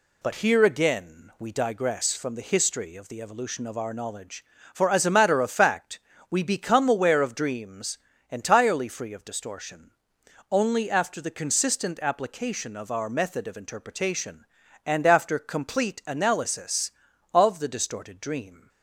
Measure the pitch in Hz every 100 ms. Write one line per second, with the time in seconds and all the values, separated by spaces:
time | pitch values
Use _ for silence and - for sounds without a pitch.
0 | _ _ 123 - 220 226 214 135 160 113
1 | 87 80 87 _ 113 107 117 107 127 104
2 | - - 131 117 - 190 - 131 90 90
3 | 101 113 110 107 123 - 117 110 113 113
4 | 117 104 92 - _ _ - - 185 190
5 | 180 202 208 143 120 - 180 90 _ -
6 | _ _ _ 180 175 190 - 247 262 208
7 | 180 151 139 117 151 123 101 95 107 -
8 | _ _ _ 123 143 220 240 160 120 -
9 | 113 101 - - 117 95 - 85 80 _
10 | _ _ _ - _ 196 226 233 208 196
11 | 180 - 156 - 151 - 269 - 190 165
12 | 147 - 131 - 247 - 123 104 107 117
13 | 110 127 180 131 104 101 95 110 - -
14 | 190 180 - 82 _ _ _ _ - 156
15 | 160 170 - 156 - 156 139 262 226 -
16 | - 139 208 202 120 - 90 - - _
17 | _ _ _ 170 208 175 143 117 - 104
18 | 87 95 139 151 95 90 _ _